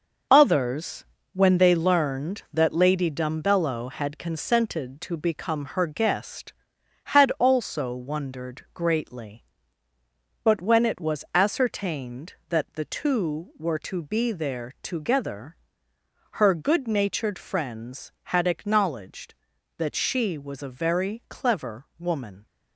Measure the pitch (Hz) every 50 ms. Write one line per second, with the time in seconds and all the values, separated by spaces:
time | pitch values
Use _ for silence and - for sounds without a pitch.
0 | _ _ _ _ _ _ 254 294 294 208 175 139 127 123 127 151 165 - - -
1 | - _ _ _ _ _ _ 185 190 185 185 170 185 180 175 165 160 185 180 170
2 | 151 139 135 135 143 165 202 - - _ - 160 160 156 - 165 185 185 190 175
3 | 180 165 147 156 160 151 156 160 151 196 202 190 170 143 123 117 120 127 - -
4 | 147 143 143 - - 170 165 151 - - 240 233 233 - - 160 131 123 135 151
5 | - - 175 156 - 170 156 - - - 160 147 143 - - 190 180 156 147 -
6 | 220 208 139 104 - - - - - - _ _ _ _ _ _ _ _ _ _
7 | _ - - 285 277 247 - _ 254 262 262 247 - - - 160 135 123 123 127
8 | 123 131 151 151 143 135 127 127 127 127 127 - - _ _ - 170 170 165 156
9 | - _ 123 123 113 104 104 113 _ _ _ _ _ _ _ _ _ _ _ _
10 | _ _ _ _ _ _ _ _ _ 220 214 - 175 202 226 226 240 233 180 -
11 | 160 156 151 151 - _ - 175 196 208 - - 262 240 - - 202 180 160 143
12 | 131 120 120 123 156 180 - _ _ _ 170 160 - _ _ - 147 _ - -
13 | - 294 269 233 185 156 147 156 175 233 _ - 156 165 160 156 - - 190 175
14 | 156 - 214 226 240 240 208 156 160 139 127 123 120 123 - _ - - 180 160
15 | 147 233 247 269 196 139 104 101 117 151 - _ _ _ _ _ _ _ _ _
16 | _ _ _ _ _ _ - - 214 196 175 160 - 277 320 320 254 233 214 208
17 | 202 190 - - - 208 190 - - - - 175 143 127 113 110 113 123 127 -
18 | - - _ _ _ - - 180 170 180 170 - - 202 214 214 202 175 135 110
19 | 95 - - - - - _ _ _ _ _ _ _ _ _ - 165 151 - -
20 | - - - 254 240 202 170 147 139 143 139 - 143 135 131 - 165 165 170 180
21 | 185 196 214 233 _ _ - - - 247 214 160 - 120 107 117 - _ _ _
22 | 170 175 165 143 123 104 95 101 110 _ _ _ _ _ _